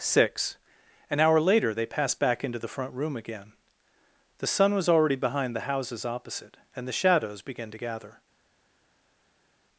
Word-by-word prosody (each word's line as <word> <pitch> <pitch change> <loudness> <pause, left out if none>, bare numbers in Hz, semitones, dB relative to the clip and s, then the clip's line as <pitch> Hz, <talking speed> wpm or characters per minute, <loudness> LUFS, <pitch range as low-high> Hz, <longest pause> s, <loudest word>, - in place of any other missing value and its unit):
Six - - +3 0.5
An 145 - 0
hour 160 0 +7
later 185 - +3
they 115 - -1
passed 140 +3 -1
back 120 +2 +1
into 120 -4 -3
the - - -7
front 130 -1 -6
room 145 +2 -3
again. 110 -2 -10 0.9
The - - -4
sun 200 +1 +4
was 190 -3 0
already 155 -4 +5
behind 130 -1 -2
the 115 - -4
houses 130 -4 -4
opposite, 120 +1 -7 0.2
and 125 0 -8
the 125 - -2
shadows 155 - +3
began 115 -3 -9
to 110 - -12
gather. 115 0 -9
130 Hz, 160 wpm, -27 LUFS, 115-155 Hz, 0.9 s, hour